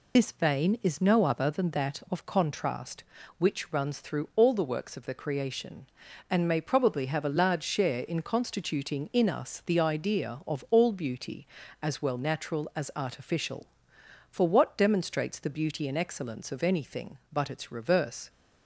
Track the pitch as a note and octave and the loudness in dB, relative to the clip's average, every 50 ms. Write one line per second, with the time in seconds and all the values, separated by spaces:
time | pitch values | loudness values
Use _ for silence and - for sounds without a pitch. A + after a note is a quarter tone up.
0 | _ _ _ B3+ G#3+ - - _ E3+ D#3 C#3+ C3+ D#3 F#3 G#3+ - - F3+ D3 - | _ _ _ 6 6 6 -2 _ 2 2 2 4 2 2 2 2 0 -2 0 2
1 | F#3 G3 A3 A#3 F#3 C#3+ B2+ - C3 D3 - - F#3 E3+ D3 D3 C3+ C#3 C#3 - | 4 4 6 6 4 2 2 2 0 0 0 0 -2 0 0 0 -2 -2 -4 -8
2 | - - - - - - - G3 E3+ D3+ - - - C#3 B2 - B2+ - - - | -8 -8 -8 -8 -8 0 0 2 2 2 -2 -4 -4 -4 -4 -4 -10 -14 -14 -18
3 | - _ - - - - - _ E3 G#3 - - - - - D3 C#3 C#3+ C#3 - | -20 _ -20 -20 -20 -20 -4 _ 0 2 2 0 -8 -4 -2 -2 -2 -2 -4 -8
4 | - - - D3 D3+ - _ - A3+ B3+ B3+ G#3 E3 B2+ A#2+ B2 - - - C3+ | -10 -6 -4 -4 -4 -2 _ 6 6 6 6 2 -2 -2 -4 -6 -6 -8 -14 -12
5 | - - - - - D3+ C#3+ C#3+ C3+ C3+ B2 - - - - - C3+ _ _ _ | -10 -10 -10 -8 -6 -4 -4 -2 -4 -4 -6 -8 -12 -12 -14 -16 -18 _ _ _
6 | - - - - - _ F#3 F3+ F3 E3+ E3 E3 D#3+ - - C4+ B3+ G#3+ E3+ D3 | -20 -20 -20 -20 -6 _ 0 2 2 2 2 0 0 2 2 4 4 4 2 2
7 | C3 C3 D3+ D3+ C#3+ C#3+ C#3+ E3+ F3+ F#3+ F3+ D#3+ - - - - G3 E3 B2 A#2+ | -4 -2 -2 -2 -2 0 2 2 2 2 2 -2 -4 -4 0 2 2 2 2 -2
8 | C3 - E3+ E3 - - - A#3+ A#3+ - - G#3 D#3+ - D#3+ C#3+ C#3 - D3+ C#3 | -4 -2 -4 -4 -2 0 -2 -2 -2 -2 -6 -6 -6 -2 -4 -4 -2 -2 -4 -4
9 | D3 - - A#3+ A#3 G3 C3+ B2 C3 - - - _ - E3+ E3+ D#3+ D#3+ D3+ D#3 | -4 -2 2 2 2 2 0 -2 -8 -10 -14 -10 _ 0 2 2 2 2 0 0
10 | D#3 G3+ G#3+ F#3 B2+ A2 A#2 C3+ - - D#3 C3 - _ A3+ A3+ A#3+ A#3+ G#3 F3+ | -2 0 0 0 -2 -4 -8 -10 -4 -4 -4 -4 0 _ 6 6 6 6 2 -2
11 | E3 C3 B2+ B2 - - - - - _ - - - - - _ - D#3 C3+ - | -4 -4 -4 -6 -8 -10 -10 -12 -14 _ -20 -20 -20 -20 -12 _ -4 -4 -2 0
12 | - C3+ B2+ B2 C3 D3+ D#3+ D3 - - E3+ D3+ D3 - _ D#3 C#3+ - - D#3 | -2 -2 -2 -2 -2 -2 -2 -2 -4 -4 -4 -4 -4 -4 _ -6 -8 -6 -6 -6
13 | C#3 B2 - - - - E3+ D3 - - C3 - - _ _ _ _ _ _ - | -6 -6 -8 -10 -4 -2 -2 -2 -2 -6 -8 -10 -12 _ _ _ _ _ _ -20
14 | - - - - - _ - - F#3 E3 F3 - G3 - - - G3+ G#3 G#3+ F#3+ | -20 -20 -20 -20 -20 _ 0 0 2 4 6 4 4 4 4 4 4 4 4 2
15 | E3 - - C#3+ B2 B2+ - - - D#3 C3+ D3 D#3 D#3 - - D3+ C3+ C3+ D#3 | 0 -2 -2 -2 -2 -2 -6 -6 -6 -6 -4 -2 -4 -4 -2 -4 -6 -4 -2 -4
16 | F3 - - - C#3 A#2 A2 B2 - - C#3 B2+ E3 F3+ F#3+ E3 C3 - - A#2+ | -4 -4 -6 -8 -8 -8 -8 -10 -8 -8 -6 -2 0 0 0 0 -2 -6 -10 -10
17 | A#2+ - - - _ _ - D3 C#3+ - B2 - - - - A#2 A2+ E3 F3+ F3+ | -10 -10 -16 -20 _ _ -2 -2 -2 -2 -6 -12 -12 -10 -10 -8 2 2 2 2
18 | C#3 - - - - - _ _ _ _ _ _ _ | 2 -2 -8 -14 -16 -16 _ _ _ _ _ _ _